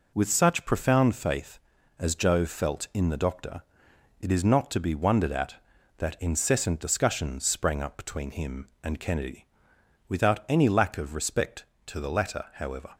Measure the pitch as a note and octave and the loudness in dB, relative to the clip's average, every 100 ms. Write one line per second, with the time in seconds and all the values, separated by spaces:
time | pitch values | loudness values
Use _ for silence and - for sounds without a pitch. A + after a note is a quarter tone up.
0 | _ G#2 G#2 - E3+ - - A2 - C3 | _ 0 0 4 4 2 -2 0 4 4
1 | B2+ G#2+ - C#2+ - - _ _ _ - | 4 2 -2 -2 -6 -20 _ _ _ -4
2 | E2+ E2 F#2 F2 E2 - D#2+ D2 - G#2 | -4 2 4 4 2 0 -2 -2 -6 -2
3 | F2 D2 F2+ - - F2 _ _ _ _ | 0 2 0 -2 -12 -12 _ _ _ _
4 | _ _ F#2 F#2 G2+ C#3 C3+ - E2+ D2+ | _ _ 0 2 4 4 2 -4 -2 0
5 | F#2 A2+ D#2+ C2+ C2+ - _ _ _ _ | 2 2 2 -2 -6 -8 _ _ _ _
6 | D#2+ - F2 D#2 - C3 - E2 D2 - | -8 -4 -4 -2 0 0 0 -4 -4 0
7 | B2+ - D2+ C2 - - E2+ D2 C#2+ - | 0 0 -6 -4 -4 -2 -2 -2 -6 -10
8 | - - C#2 - D2 C2 C2 _ D#2 D#2 | -10 -8 -8 -6 -8 -8 -14 _ -6 -6
9 | - D#2+ C2 C2 _ _ _ _ _ _ | -2 -4 -4 -10 _ _ _ _ _ _
10 | _ F#2 G#2+ G#2 - D#3 C3+ G2+ G#2 - | _ 2 2 2 0 4 6 4 2 -2
11 | C#2+ D2+ - - D#2 - _ _ - - | -8 -6 -4 -2 -4 -6 _ _ -12 -8
12 | C#2+ F2 G2+ - - - D2 C2 - | -4 -2 -4 -8 -12 -10 -8 -8 -12